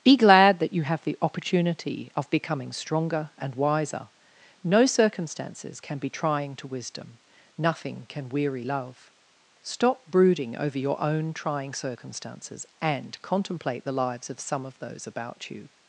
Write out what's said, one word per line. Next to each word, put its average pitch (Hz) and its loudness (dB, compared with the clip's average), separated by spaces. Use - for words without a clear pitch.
Be 269 10
glad 196 8
that 160 0
you 175 0
have 151 -2
the 151 -4
opportunity 160 -2
of 143 -4
becoming 139 -2
stronger 156 -2
and 131 -8
wiser. 147 0
No 202 6
circumstances - 0
can - -8
be 135 -4
trying 143 -4
to - -14
wisdom; 120 -12
nothing 139 -2
can 135 -10
weary 135 -2
love. 127 -8
Stop - 0
brooding 165 4
over 143 -2
your 139 -2
own 156 0
trying 139 -6
circumstances 127 -10
and 151 -4
contemplate 175 -4
the 135 -4
lives 127 -4
of 135 -10
some 131 -6
of 131 -14
those 123 -12
about 117 -10
you. 104 -14